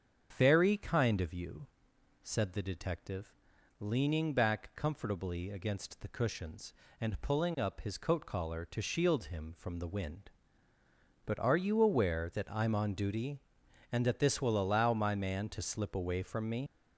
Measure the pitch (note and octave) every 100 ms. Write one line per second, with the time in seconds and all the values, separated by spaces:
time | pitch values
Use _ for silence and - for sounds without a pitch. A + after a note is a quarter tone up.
0 | _ _ _ - C3 D#3+ F#3 G#3 - E3
1 | B2 G2+ E2+ F2 E2+ D3+ D3 _ _ _
2 | _ _ - - G2+ G2 F#2+ F2 F2+ E2+
3 | - F#2+ G#2 _ _ _ _ _ G#2 A#2+
4 | C#3+ D#3 D#3+ B2+ A2 G#2+ - - D3+ D3+
5 | A2 F#2+ F#2 F2 F#2 G2+ G#2+ G2+ - -
6 | - - A#2 - E2 F#2 - _ - -
7 | A2+ G2+ - D3 F3 D#3+ G2+ - G#2 -
8 | - E3+ - F#2 E2 E2 E2+ - - -
9 | F3 D3 - D#2+ D#2+ E2+ F2+ F2 E2+ G2+
10 | D#2+ F2 - _ _ _ _ _ _ _
11 | _ _ - G#2+ A#2+ E3 F#3+ A3 A3 C#3+
12 | F#2 E2 E2+ - G2 G#2+ A2+ G#2 G#2 F#2+
13 | G2+ G#2+ B2+ C#3+ _ _ _ - - A#2+
14 | B2 A2+ C#3+ - B2+ G#2+ F#2+ G#2 A#2 A2
15 | G#2 G2+ F#2+ F#2+ A2 - - - G#2 G2
16 | F2+ F2+ F#2 A#2 A2 A#2 C#3 _ _